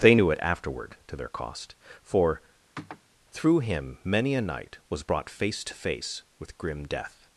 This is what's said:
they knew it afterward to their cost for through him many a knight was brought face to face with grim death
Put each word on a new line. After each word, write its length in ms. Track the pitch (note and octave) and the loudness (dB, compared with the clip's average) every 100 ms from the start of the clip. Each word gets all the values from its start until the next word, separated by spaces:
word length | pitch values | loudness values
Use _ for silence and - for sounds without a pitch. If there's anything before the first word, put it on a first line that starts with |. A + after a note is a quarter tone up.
they 140 | A2+ | 10
knew 180 | A#2 F2+ | 8 6
it 80 | D2+ | 2
afterward 540 | E2+ F2 D2+ B1+ A1 - - | -2 -4 -4 -8 -10 -16 -14
to 100 | C#2 | -12
their 100 | A#1+ | -10
cost 480 | - A#1 - - - - - - | -8 -10 -10 -16 -20 -20 -20 0
for 360 | G2+ E2 D2+ _ _ _ - - - _ _ _ | 4 4 2 _ _ _ -16 -14 -20 _ _ _
through 260 | - D#3+ E3 | -2 2 2
him 380 | A#2 D#2+ C2+ B1+ | 2 -4 -4 -8
many 320 | F#2 G2+ C3+ | 0 0 2
a 60 | C3+ | 0
knight 380 | G2 B1+ - - _ | -2 -6 -10 -20 _
was 140 | D2+ | -8
brought 260 | - D2+ - | -2 -4 -4
face 360 | - G#2 - | -4 -4 -4
to 100 | - | -12
face 480 | - F#2+ B1+ - - _ _ | -8 -6 -6 -8 -12 _ _
with 200 | D#2+ - | -18 -8
grim 280 | E2+ D2 | -8 -6
death 440 | C#2+ C2 A1+ - _ | -6 -8 -8 -18 _